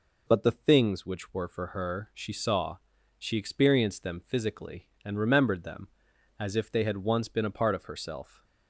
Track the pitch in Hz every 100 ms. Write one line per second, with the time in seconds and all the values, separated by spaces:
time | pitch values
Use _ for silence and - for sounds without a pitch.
0 | _ _ _ 110 117 - - 143 113 92
1 | - 92 - 95 87 - 90 98 90 90
2 | 107 - - - - 98 80 87 _ _
3 | _ _ - 113 - - 139 135 110 -
4 | 92 87 _ 127 107 - 82 95 _ _
5 | 104 101 110 139 123 95 82 - 98 _
6 | _ _ _ _ 104 107 107 113 107 98
7 | 101 113 113 113 110 - 113 95 - 76
8 | - 73 - _ _ _